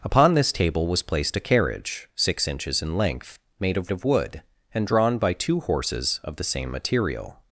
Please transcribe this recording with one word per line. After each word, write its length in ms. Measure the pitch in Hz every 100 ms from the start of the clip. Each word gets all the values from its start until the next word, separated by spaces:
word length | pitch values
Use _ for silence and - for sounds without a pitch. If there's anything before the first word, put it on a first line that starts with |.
Upon 300 | - 131 156
this 180 | 160 135
table 360 | - 85 80 85
was 160 | 90
placed 320 | - 80 73
a 40 | -
carriage, 680 | - 123 73 50 - - -
six 320 | - - 85 -
inches 340 | 69 - -
in 160 | 80 87
length, 400 | 101 64 - - _ _
made 180 | 95 92
of 140 | 90
of 140 | 92
wood, 380 | 127 127 65 - _ _ _
and 140 | 113 104
drawn 320 | 113 113 120
by 140 | 101
two 280 | 90 - 170
horses 600 | - 76 - 60 64 -
of 140 | - 73
the 80 |
same 260 | - 69 65
material. 720 | 65 - 123 92 57 50 - _